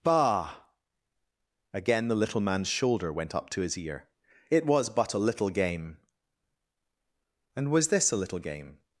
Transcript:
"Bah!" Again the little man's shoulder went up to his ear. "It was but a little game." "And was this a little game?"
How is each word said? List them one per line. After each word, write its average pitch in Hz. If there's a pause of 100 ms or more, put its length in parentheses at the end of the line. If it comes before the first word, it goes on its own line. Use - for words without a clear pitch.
"Bah!" 127 (1160)
Again 113
the 113
little 107
man's 95
shoulder 101
went 80
up -
to 98
his 87
ear. 76 (400)
"It 160
was 143
but 110
a 104
little 107
game." 87 (1600)
"And 139
was 156
this -
a 117
little 92
game?" 73 (180)